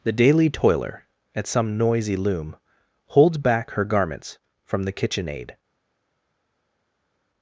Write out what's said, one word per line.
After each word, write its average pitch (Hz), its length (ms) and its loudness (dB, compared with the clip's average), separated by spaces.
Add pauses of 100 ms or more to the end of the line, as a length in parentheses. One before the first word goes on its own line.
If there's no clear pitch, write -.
The 113 80 -2
daily 147 380 4
toiler 80 560 0 (300)
at 107 100 -6
some 113 320 -2
noisy 113 380 0
loom 92 400 -4 (520)
Holds 160 300 4
back 117 340 -2
her 101 140 -2
garments 98 540 -4 (260)
from 98 180 -4
the 98 80 -4
kitchen 95 380 -4
aid. 65 280 -12 (1800)